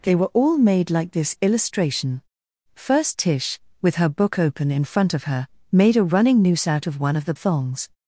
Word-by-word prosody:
They 185 -2 +2
were 185 +2 0
all 290 +8 +3
made 190 -8 +3
like 165 +1 -2
this 160 -4 -3
illustration. 175 - -1 0.5
First 290 +4 0
Tish, 155 -8 -1 0.2
with 175 -3 +1
her 170 0 +2
book 195 +7 -1
open 150 -3 -1
in 140 +1 -1
front 190 +5 0
of 150 -4 -4
her, 130 -3 -5 0.2
made 205 +5 +5
a 225 - +5
running 205 +6 +4
noose 175 -3 +2
out 150 -1 -1
of 145 -4 -6
one 145 +1 -1
of 150 - -4
the 165 - -3
thongs. 140 -6 -3
170 Hz, 200 wpm, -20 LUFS, 145-200 Hz, 0.5 s, made